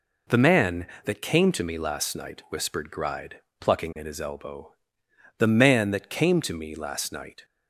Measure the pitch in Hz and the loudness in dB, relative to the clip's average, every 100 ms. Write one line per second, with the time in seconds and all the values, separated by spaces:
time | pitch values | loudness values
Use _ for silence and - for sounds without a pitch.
0 | _ _ _ 117 139 180 95 87 85 - | _ _ _ 4 6 6 2 -2 -10 -10
1 | - 104 - 156 190 - 87 82 78 73 | -8 -6 0 4 4 2 -4 -4 -4 -4
2 | - - 71 - _ 76 - 82 76 - | -6 -6 -12 -16 _ -8 -6 -6 -8 -6
3 | 76 71 73 - _ _ - 92 80 78 | -4 -6 -12 -20 _ _ 2 2 0 -8
4 | 76 76 73 71 - 71 - _ _ _ | -10 -8 -8 -8 -12 -14 -16 _ _ _
5 | _ _ - _ 110 110 135 123 101 101 | _ _ -20 _ 4 6 6 6 2 -2
6 | - - 165 175 - 85 78 78 76 71 | -4 0 2 2 0 -8 -8 -8 -8 -6
7 | - 76 65 - - _ | -8 -10 -12 -20 -20 _